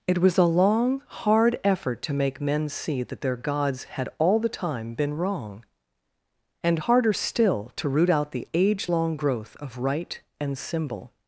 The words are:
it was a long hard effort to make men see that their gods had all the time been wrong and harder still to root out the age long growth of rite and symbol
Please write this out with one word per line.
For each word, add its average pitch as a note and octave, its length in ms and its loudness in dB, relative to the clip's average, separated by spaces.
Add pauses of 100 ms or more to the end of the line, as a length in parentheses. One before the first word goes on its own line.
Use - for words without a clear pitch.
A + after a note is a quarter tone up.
it F3 100 2
was F3+ 200 4
a F3+ 80 6
long G#3+ 640 2
hard A3+ 560 2
effort F#3 400 0
to C#3+ 100 -4
make C#3 280 0
men D3 280 0
see C3+ 340 -4
that A#2 180 -8
their C3 140 -2
gods C#3 480 -2
had - 340 -6
all F#3+ 220 2
the A3 100 0
time A#2 460 -4
been D3 180 -2
wrong D3 500 -4 (1000)
and E3+ 160 2
harder A3+ 360 2
still B2+ 640 0
to D3 120 -2
root D#3+ 220 4
out D3 200 0
the - 220 -6
age G3 380 0
long E3 280 0
growth C3 440 -2
of B2 180 -10
rite C#3 420 -4 (200)
and C#3+ 180 -2
symbol C#3+ 560 -6 (140)